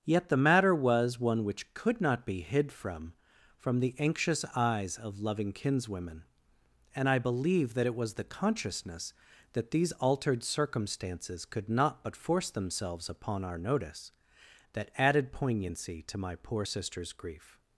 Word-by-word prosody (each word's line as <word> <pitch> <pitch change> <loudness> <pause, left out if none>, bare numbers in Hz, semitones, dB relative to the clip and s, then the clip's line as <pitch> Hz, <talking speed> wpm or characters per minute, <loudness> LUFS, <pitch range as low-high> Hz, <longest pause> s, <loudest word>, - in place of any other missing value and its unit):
Yet 175 +1 +3
the 145 - +4
matter 180 +7 +8
was 120 -5 +3
one 115 -2 +2
which 100 -1 -5
could 230 0 0
not 125 -7 +2
be 95 -4 -4
hid 140 - +1
from 85 - -9 0.4
from 125 -1 0
the 130 -1 +1
anxious 155 +1 +2
eyes 110 -7 +1
of 105 -2 -10
loving 105 -1 -2
kinswomen, 95 - -3 0.7
and 135 - +1
I 135 -1 +5
believe 125 +3 +1
that 120 -1 +2
it 125 - +1
was 115 -2 -3
the - - -5
consciousness 95 - -3 0.4
that 115 0 -2
these 165 +4 +2
altered 135 -4 +1
circumstances 100 - -3
could 110 0 -7
not 135 +7 +2
but - - -7
force 180 +2 0
themselves 90 - -4
upon 100 -3 -5
our 90 -2 -6
notice 85 - -3 0.6
that - - -6
added 140 0 +5
poignancy 95 - -3
to 105 - -9
my 90 -3 -5
poor 105 +4 -4
sister's 95 -4 -5
grief. - - -14
120 Hz, 155 wpm, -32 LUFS, 95-140 Hz, 0.7 s, matter